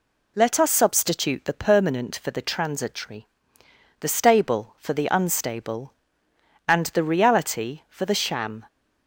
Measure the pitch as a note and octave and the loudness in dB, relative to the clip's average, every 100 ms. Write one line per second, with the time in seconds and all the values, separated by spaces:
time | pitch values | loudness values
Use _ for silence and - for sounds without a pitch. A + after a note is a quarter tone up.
0 | _ _ _ G3+ A#3 - D#4+ - A3 - | _ _ _ 0 2 4 0 4 2 2
1 | - E3 D#3 C3 - - - G#3 F#3 B2+ | -2 -2 -4 -4 -6 -4 4 4 4 -2
2 | B2 - - C3 - - D#3+ C#3+ A#2+ - | -6 -8 -8 -6 -6 -4 -4 -4 -8 -10
3 | - G#2+ _ _ _ _ _ _ _ _ | -14 -16 _ _ _ _ _ _ _ _
4 | D#3 - A#3+ A3+ E3+ A2+ A2 _ - D3 | -6 2 6 6 4 -2 -4 _ -4 -2
5 | D3 F#3 F3+ - B2+ A#2 - A2+ C3+ _ | 0 0 0 -2 -6 -8 -8 -10 -10 _
6 | _ _ _ _ _ _ - E3+ E3 E3+ | _ _ _ _ _ _ 0 2 2 -2
7 | D#3 E3 A3+ A3 - - A2+ D#3 _ - | 0 2 4 4 0 -8 -8 -12 _ -8
8 | F#3+ G3+ - C3+ A2 A2 - _ _ _ | -4 -2 -2 -4 -6 -10 -18 _ _ _